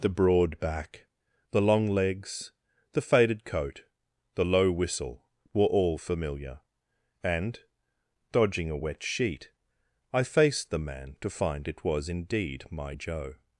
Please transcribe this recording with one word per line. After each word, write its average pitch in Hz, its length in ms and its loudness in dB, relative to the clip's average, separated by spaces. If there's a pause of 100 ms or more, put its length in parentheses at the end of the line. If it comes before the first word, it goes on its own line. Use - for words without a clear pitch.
The 104 80 2
broad 90 500 4
back, 80 460 -6 (440)
the 107 100 2
long 107 260 4
legs, 95 680 -2 (380)
the 139 100 -2
faded 117 420 4
coat, 73 400 -6 (500)
the 90 120 0
low 92 260 4
whistle 78 560 -4 (240)
were 101 140 4
all 87 320 2
familiar; 71 640 -6 (600)
and, 90 380 -2 (720)
dodging 95 380 2
a 76 80 -4
wet 73 260 -6
sheet, - 500 -4 (600)
I 127 80 2
faced - 480 2
the 82 80 -2
man 69 440 -8
to 101 100 -4
find 73 360 -2
it - 160 -10
was 76 260 -2
indeed 87 600 -4
my 71 240 -8
Joe! 71 440 -8 (240)